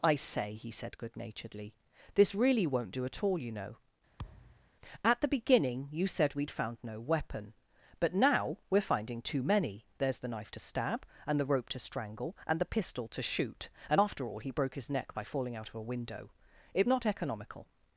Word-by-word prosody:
"I 160 -2 +6
say," 105 -7 +9
he 115 +1 -11
said - - +2
good 115 -1 -11
naturedly, 110 -1 -11 0.4
"this 200 -1 +7
really 235 -1 +3
won't 125 -6 -2
do 130 -1 -4
at 130 - -7
all, 195 -2 +2
you 120 -7 -7
know. 105 -2 -9 1.3
At 240 +1 +5
the 290 - +2
beginning 225 - +2
you 165 +5 -1
said 150 -6 +3
we'd 145 +1 -3
found 115 +1 -5
no 110 -2 -9
weapon. 115 -6 -3 0.4
But - - 0
now - - +3
we're 200 +2 +4
finding 115 - -2
too 140 0 -2
many; 135 - 0
there's 135 -2 +2
the 125 - -8
knife 110 -3 -8
to - - -9
stab, - - -2 0.2
and 150 0 0
the 140 - 0
rope 135 -4 0
to 130 - -4
strangle, 120 - -2
and 160 +1 0
the 180 - +1
pistol 150 - -2
to - - -6
shoot; - - -1 0.2
and 150 +7 +5
after 200 -11 +2
all 105 -1 -8
he 125 - -7
broke 135 0 -2
his 140 -2 -2
neck 135 -2 -4
by 105 - -6
falling 125 +1 -5
out 110 0 -9
of - - -21
a 110 - -7
window! 120 +1 -8 0.4
It 195 +5 +3
not 250 -2 +2
economical." 210 - -5
135 Hz, 200 wpm, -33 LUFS, 115-175 Hz, 1.3 s, say